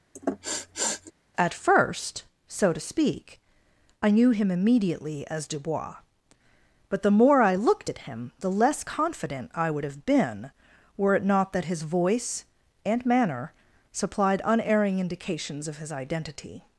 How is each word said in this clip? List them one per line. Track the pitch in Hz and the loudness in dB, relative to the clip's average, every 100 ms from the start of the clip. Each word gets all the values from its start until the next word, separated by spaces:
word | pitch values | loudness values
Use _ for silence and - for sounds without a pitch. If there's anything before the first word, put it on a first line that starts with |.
| _ - - 208 - - - - - - - _ _ - | _ -6 -6 -6 -8 -10 -10 -6 -4 -4 -12 _ _ -2
At | 175 | -2
first, | - - 381 - - - - - _ _ | 0 4 4 4 -2 -10 -12 -20 _ _
so | - 196 | 0 0
to | 175 | 0
speak, | - - 277 - - - _ _ _ _ _ _ | -4 0 0 0 -12 -20 _ _ _ _ _ _
I | 208 | 2
knew | 214 247 | 4 4
him | 208 202 | 4 0
immediately | 180 202 247 196 156 147 147 - | 2 4 4 2 -4 -8 -10 -8
as | 160 147 | -8 -6
Dubois, | - 151 151 - - _ _ _ _ _ _ _ _ _ | -8 -4 -6 -6 -14 _ _ _ _ _ _ _ _ _
but | 190 | 0
the | 208 | 4
more | 202 254 277 | 6 6 6
I | 208 | 4
looked | 185 262 415 - | 4 2 2 -2
at | - | -10
him | - 117 123 _ | -12 -10 -12 _
the | 185 | -2
less | 196 247 294 | 2 2 0
confident | - - 302 - 151 135 113 | -8 -2 -2 -2 -8 -8 -10
I | - 165 | -4 -2
would | 147 | -2
have | 143 139 - | -6 -6 2
been | 277 147 101 127 _ _ _ _ - | 2 2 -4 -14 _ _ _ _ -2
were | 196 | 2
it | 196 | 4
not | 196 196 190 | 4 2 2
that | 185 170 | -2 -4
his | 170 | -6
voice | 156 175 175 240 - - - _ _ _ | -2 0 2 0 -4 -10 -14 _ _ _
and | 190 233 247 | -4 -2 2
manner | 247 220 123 143 _ _ _ _ | 2 2 -2 -10 _ _ _ _
supplied | - 190 - 196 190 | -6 -4 0 0 2
unerring | - 226 - 214 202 190 | 0 0 2 2 2 0
indications | 180 175 - 156 - 147 151 | -4 -6 -6 -6 -6 -8 -8
of | 147 | -10
his | 156 | -10
identity. | 143 131 165 156 - - 247 _ | -8 -4 -6 -6 -12 -16 -18 _